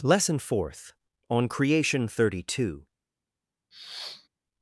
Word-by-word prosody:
LESSON 170 0 +5
FOURTH - - -4 0.3
ON 120 +1 +2
CREATION 140 -1 +2
thirty 105 -5 0
two. 95 - -4
125 Hz, 80 wpm, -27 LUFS, 110-150 Hz, 0.3 s, LESSON